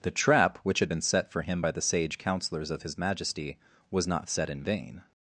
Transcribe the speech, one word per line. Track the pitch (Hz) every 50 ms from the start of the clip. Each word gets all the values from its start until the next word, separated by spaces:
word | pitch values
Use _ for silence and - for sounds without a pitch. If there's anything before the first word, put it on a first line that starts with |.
| -
The | 90
trap | - - - - 151 135 90 90 - - _
which | 95 95 -
had | 104
been | 85 85 82
set | - - - 92 - -
for | - 82 80
him | 85 90 87
by | 82 82
the | 76 92
sage | - - - 87 82 78 - -
counsellors | - 98 92 92 - - - 78 78 76
of | 80 76
his | - 80 73 -
majesty | - 98 98 - - - - 80 76 71 67 _ _ _ _ _ _ _
was | - 95 85
not | 90 87 78 - -
set | - - 80 73
in | 73 71
vain. | 71 82 107 92 58 - - - - _ _ _